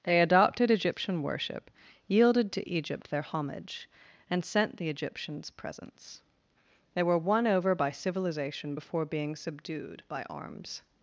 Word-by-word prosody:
They 175 -2 +5
adopted 190 +8 +6
Egyptian 180 -4 +1
worship, - - -4 0.4
yielded 235 +1 +6
to - - -4
Egypt 165 -4 -4
their 145 -1 -1
homage, 150 -2 -7 0.4
and 180 0 0
sent 210 +5 +1
the 165 -3 -4
Egyptians 150 - -7
presents: - - -14 0.7
they 180 - +1
were 175 0 +4
won 210 +7 +2
over 190 -2 +3
by 140 -4 0
civilization 150 -3 -4
before 155 +2 -4
being 150 0 -4
subdued 155 0 -9
by - - -6
arms. - - -10
175 Hz, 135 wpm, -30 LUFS, 150-190 Hz, 0.7 s, adopted